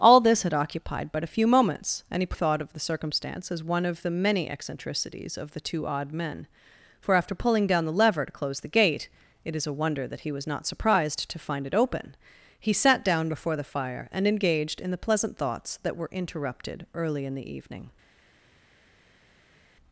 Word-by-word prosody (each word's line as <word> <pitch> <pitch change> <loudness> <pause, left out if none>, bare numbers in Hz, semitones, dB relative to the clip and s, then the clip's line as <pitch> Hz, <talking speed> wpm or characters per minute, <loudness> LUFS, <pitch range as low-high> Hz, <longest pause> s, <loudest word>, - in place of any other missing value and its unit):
All 245 +3 +13
this 230 -2 +6
had 175 -3 -1
occupied 150 +1 -3
but 155 0 -3
a 165 - -8
few 225 - +4
moments, 250 -1 +4
and 180 +2 0
he 180 - -5
thought 155 -2 +1
of 155 - -9
the 155 - -11
circumstance 160 +2 -3
as 170 -2 -4
one 175 +2 0
of 170 -1 -3
the 175 - -2
many 185 0 +1
eccentricities 145 - -6
of 150 - -10
the 155 - -7
two 155 +1 -4
odd 140 +1 -4
men; 165 -1 -6 0.5
for 195 - +2
after 180 +2 +3
pulling 220 -1 +3
down 170 -3 +3
the 155 - -2
lever 200 -5 +4
to - - -15
close 140 -1 -5
the - - -12
gate 190 -10 +5 0.3
(it 160 - -6
is 155 -1 -2
a 145 -1 -5
wonder 150 -4 -1
that - - -10
he 155 - -4
was 140 +1 -6
not 145 -2 -4
surprised 170 -9 +2
to - - -6
find 140 -3 -5
it 150 - -3
open) 245 +3 +1 0.4
he 215 - +1
sat 265 +3 +6
down 160 -4 +2
before 160 +1 -2
the 145 - -5
fire 130 -3 -6
and 190 +1 -1
engaged 170 -7 +2
in 185 - -5
the 180 - -2
pleasant 220 +2 0
thoughts - - -4
that - - -2
were 165 -3 -6
interrupted 170 -3 -7
early 155 -4 -2
in 135 0 -5
the 120 - -9
evening. 65 - -13
165 Hz, 200 wpm, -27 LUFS, 150-190 Hz, 0.5 s, All